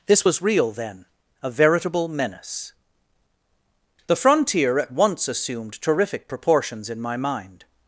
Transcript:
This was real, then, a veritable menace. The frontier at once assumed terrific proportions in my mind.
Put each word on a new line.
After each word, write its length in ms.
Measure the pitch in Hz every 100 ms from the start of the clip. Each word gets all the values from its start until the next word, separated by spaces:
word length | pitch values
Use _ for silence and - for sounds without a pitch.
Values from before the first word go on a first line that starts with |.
| -
This 180 | 208
was 180 | 190 156
real, 300 | 185 202 117
then, 340 | 107 113 95 - _ _ _
a 80 | 131
veritable 580 | 120 156 170 175 170 165
menace. 640 | 151 123 87 - - - _ _ _ _ _ _ _ _ _ _ _ _ _ -
The 100 | 175
frontier 600 | 262 302 285 185 131 131
at 120 | 123
once 380 | 127 208 170 -
assumed 520 | 120 - 120 110 -
terrific 460 | - 156 202 131 -
proportions 640 | 127 - 151 - 110 107
in 120 | 113
my 160 | 117 120
mind. 480 | 139 127 98 92 - _